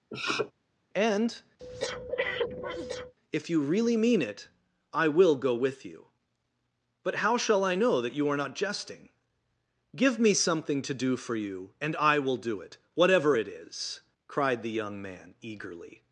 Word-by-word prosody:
'And, 220 +3 +1 1.9
if 155 0 -4
you 165 -2 +2
really 225 +11 +2
mean 225 0 +4
it, 105 - -6 0.4
I 160 - +3
will 155 +1 +6
go 130 -2 0
with 135 +3 -2
you. - - -17 1.0
But - - -3
how 240 - +3
shall 220 -5 +3
I 190 -1 +2
know 230 - +3
that 120 0 -4
you 145 0 0
are 145 - +1
not 140 -2 -4
jesting?' 205 0 -5 0.9
'Give 255 -2 +3
me 220 -3 +6
something 160 -6 +2
to 145 - -4
do 130 -1 -1
for 120 -1 -6
you, 95 -3 -7
and 155 +2 -2
I 150 -2 +5
will 135 -3 -1
do 115 0 -6
it, - - -17 0.2
whatever 185 - +5
it 435 - 0
is,' 450 +1 -8 0.3
cried 135 -5 0
the 115 - -5
young 105 -2 -5
man 95 -1 -15
eagerly. 105 -6 -14
150 Hz, 155 wpm, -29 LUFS, 120-200 Hz, 1.9 s, will